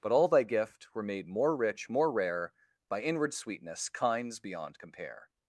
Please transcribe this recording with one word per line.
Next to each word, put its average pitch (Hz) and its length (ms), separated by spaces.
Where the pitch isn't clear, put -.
But 107 100
all 151 160
thy 156 160
gift 110 500
were 110 100
made 98 240
more 127 280
rich, 110 340
more 147 220
rare, 87 420
By 101 120
inward 151 320
sweetness 85 560
kinds 117 500
beyond 82 400
compare. 76 520